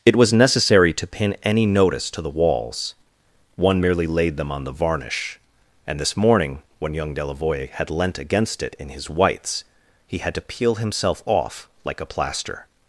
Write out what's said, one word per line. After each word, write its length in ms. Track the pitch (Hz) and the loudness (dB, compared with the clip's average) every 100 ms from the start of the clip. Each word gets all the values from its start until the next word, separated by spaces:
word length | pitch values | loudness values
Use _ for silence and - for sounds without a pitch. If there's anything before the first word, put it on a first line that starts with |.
It 120 | 120 | 6
was 180 | 117 117 | 6 6
necessary 600 | 113 131 123 - 101 87 | 6 6 4 4 6 6
to 120 | - | 2
pin 320 | - - 104 98 | -8 -4 -4 -2
any 240 | 107 110 107 | 0 2 4
notice 420 | 98 95 65 - | 4 4 2 -8
to 120 | - | -8
the 60 | 78 | -6
walls; 680 | 73 82 62 58 - - - _ _ _ _ _ - | 0 2 2 -4 -10 -12 -12 _ _ _ _ _ 0
one 260 | 92 95 | 2 4
merely 240 | 90 87 85 | 2 2 0
laid 320 | 82 85 73 | 0 0 -2
them 120 | 73 | -6
on 140 | 69 | -6
the 80 | 67 | -8
varnish; 680 | 65 82 78 60 - - - _ _ _ _ - | -4 -2 -2 -6 -8 -8 -14 _ _ _ _ -10
and 140 | 73 | -6
this 160 | 73 - | -4 2
morning, 460 | 110 110 73 69 _ _ | 4 4 2 -6 _ _
when 160 | 78 | -6
young 200 | 78 76 | -4 -6
Delavoye 540 | 73 71 71 80 71 67 | -6 -6 -4 -2 -2 -6
had 160 | - - | -8 -6
leant 280 | 78 92 85 | -2 -2 -4
against 440 | 73 98 110 - | -2 0 0 -4
it 120 | 67 - | -8 -8
in 100 | 71 | -14
his 220 | 71 - | -12 -8
whites, 540 | 78 95 - - - - _ _ _ _ | 2 2 2 -8 -10 -12 _ _ _ _
he 120 | 92 | -6
had 160 | - 85 | -4 -6
to 40 | |
peel 360 | - - 117 110 | -10 -2 0 0
himself 460 | 110 - 98 80 - | -4 -2 -2 -2 0
off 420 | 98 58 - - _ | 0 0 -10 -20 _
like 160 | 71 71 | -8 -8
a 60 | - | -8
plaster. 600 | - 69 - - - - _ | -4 -4 -4 -8 -12 -16 _